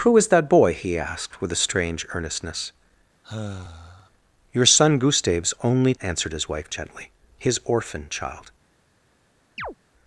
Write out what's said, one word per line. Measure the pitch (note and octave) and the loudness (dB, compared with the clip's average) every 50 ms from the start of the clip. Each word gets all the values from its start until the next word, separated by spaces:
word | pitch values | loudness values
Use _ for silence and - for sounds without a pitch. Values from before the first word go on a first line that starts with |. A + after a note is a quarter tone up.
| - | 4
"Who | A#3+ A#3+ | 6 6
is | A3 G3 - | 6 6 6
that | F#3 E3+ D#3 C#3 | 4 4 4 6
boy?" | F3+ E3+ A#2 F2+ D#2+ | 6 6 6 6 2
he | - - F#2 F2 | -2 -4 -4 -2
asked, | E2 D2+ - - - - - - - | -2 -4 -6 -8 -10 -10 -12 -8 -8
with | G2 F2 | -6 -4
a | E2 - | -2 -4
strange | - - - G2 F2 E2+ E2 D#2 - - - | -4 -2 -2 -2 -2 -2 -4 -8 -10 -8 -8
earnestness. | F2+ E2 D#2 - - - E2 D#2 - - - _ _ _ _ _ _ _ _ _ _ _ - G#2+ A2 G#2+ G#2 G2 F#2 F2+ F2 E2 E2 E2+ E2+ F2+ - _ _ _ _ _ _ _ _ _ _ | -8 -6 -6 -8 -8 -10 -10 -10 -10 -12 -12 _ _ _ _ _ _ _ _ _ _ _ -14 -12 -10 -10 -10 -10 -12 -14 -16 -18 -20 -20 -20 -20 -20 _ _ _ _ _ _ _ _ _ _
"Your | - A#2+ B2+ | 0 2 4
son | - - - D3+ D#3 D3+ C3 | 4 6 6 6 4 4 4
Gustave's | B2 C#3+ C#3+ - - G#2 E2+ E2+ F2+ - - _ | 2 2 2 2 0 0 0 0 -2 -4 -6 _
only," | - A#2+ B2 B2+ B2+ C3 C3 _ | 0 2 2 4 2 2 0 _
answered | - F#2+ E2+ - - D#2+ | -4 -6 -4 -4 -6 -6
his | D#2+ D#2 - | -6 -8 -6
wife | - D#2 D2+ D#2 - | -6 -6 -8 -8 -10
gently, | - - D2+ - - - - _ _ _ _ _ _ _ | -12 -12 -12 -14 -14 -20 -20 _ _ _ _ _ _ _
"his | - C3 A#2+ - _ | -2 -2 -2 -2 _
orphan | - A#2+ A2+ - - - D#2 C#2+ | -2 -2 -2 -2 -6 -12 -12 -12
child." | D2 - - - C2+ - - - - _ _ _ _ _ _ _ _ _ _ _ _ _ _ _ _ _ _ _ _ _ - - C#5+ - _ _ _ _ _ _ | -10 -10 -8 -8 -10 -10 -12 -20 -20 _ _ _ _ _ _ _ _ _ _ _ _ _ _ _ _ _ _ _ _ _ -12 -12 -12 -12 _ _ _ _ _ _